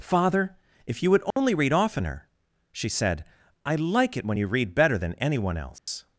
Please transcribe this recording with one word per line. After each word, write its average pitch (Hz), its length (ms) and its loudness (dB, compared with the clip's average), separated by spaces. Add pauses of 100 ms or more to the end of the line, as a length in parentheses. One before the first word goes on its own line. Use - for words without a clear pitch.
"Father, 185 540 0 (320)
if - 160 -4
you 180 80 4
would 196 160 6
only 262 260 0
read 147 180 2
oftener!" 131 560 -2 (440)
she - 180 -6
said, 90 340 -2 (400)
"I 147 120 -2
like 208 420 0
it 117 80 -6
when 104 140 -2
you 104 80 0
read 104 280 -2
better 147 220 4
than 85 200 -2
anyone 107 420 -2
else."... - 480 -12 (120)